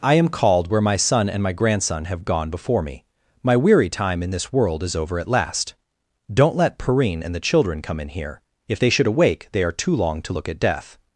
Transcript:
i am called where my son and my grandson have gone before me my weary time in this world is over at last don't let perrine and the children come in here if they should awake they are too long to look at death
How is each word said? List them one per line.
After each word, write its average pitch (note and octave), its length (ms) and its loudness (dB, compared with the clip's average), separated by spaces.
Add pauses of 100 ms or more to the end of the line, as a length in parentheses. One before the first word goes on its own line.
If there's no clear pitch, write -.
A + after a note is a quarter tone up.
i C#3 120 4
am E3 140 4
called F2+ 400 2
where G#2+ 120 2
my G#2 140 2
son G#2 340 0
and G2+ 140 -4
my F#2+ 100 -2
grandson F#2 520 0
have F2 200 -8
gone D#2+ 240 -2
before F2+ 320 -2
me C#2+ 240 -10 (380)
my B2 120 2
weary C#3+ 340 4
time F2+ 340 -2
in F2+ 80 -4
this F2+ 200 -6
world G2 300 0
is F2+ 140 -4
over E2+ 240 -2
at E2 80 -6
last G2 480 -4 (580)
don't C#3 220 4
let E3 240 0
perrine B2 420 0
and E2+ 140 -6
the E2+ 40 -4
children F2+ 420 0
come D#2+ 180 -6
in D2 100 -8
here D2 320 -10 (260)
if G#2+ 120 -2
they B2 120 2
should - 180 2
awake A#2 440 0
they G2 120 0
are E2+ 80 0
too - 220 -2
long E2 280 -2
to - 120 -8
look E2+ 180 -6
at D#2 100 -8
death E2 400 -4 (160)